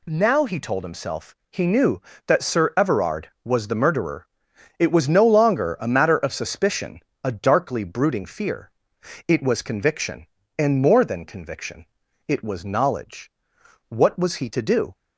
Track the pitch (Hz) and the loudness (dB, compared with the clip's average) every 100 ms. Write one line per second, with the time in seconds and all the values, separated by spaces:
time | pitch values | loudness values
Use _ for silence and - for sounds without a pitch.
0 | - 156 214 285 269 165 - 95 87 90 | -6 -2 2 2 0 -6 -4 -6 -6 -10
1 | 98 80 - _ _ - 175 220 233 95 | -8 -8 -10 _ _ -2 0 2 2 0
2 | - - - 160 - 170 160 - 196 120 | -10 -20 0 0 2 0 2 2 2 2
3 | 87 80 - _ 117 120 104 110 143 147 | 0 -2 -8 _ -2 -2 0 0 2 0
4 | 82 71 _ _ _ _ - _ 165 165 | -6 -10 _ _ _ _ -20 _ 2 2
5 | 135 175 233 214 233 156 85 - 117 127 | 4 4 6 6 4 2 -2 -4 0 2
6 | 160 160 139 - 117 - 196 - 58 80 | 4 2 0 -4 -8 -2 -2 -2 -10 -14
7 | _ _ 135 107 135 165 175 123 92 117 | _ _ -8 0 4 4 2 -6 -6 -2
8 | 151 113 90 - 208 - - _ _ _ | -2 -2 -8 -8 -6 -6 -12 _ _ _
9 | - - - 165 131 117 - 107 143 - | -20 -14 0 0 2 -2 -4 -2 -2 -2
10 | - 64 - _ _ - 147 135 139 233 | -10 -10 -18 _ _ -2 0 2 4 4
11 | 170 90 82 95 78 78 - 71 - _ | 2 -6 -10 -14 -12 -12 -14 -16 -20 _
12 | _ _ - 147 - 92 92 101 139 92 | _ _ -6 -4 -4 -8 -4 0 0 -2
13 | - - - _ _ _ _ _ _ 110 | -10 -20 -20 _ _ _ _ _ _ 2
14 | 165 - 175 - 120 131 113 226 87 - | 2 4 -4 -2 -4 -4 0 -2 -2 -10
15 | _ | _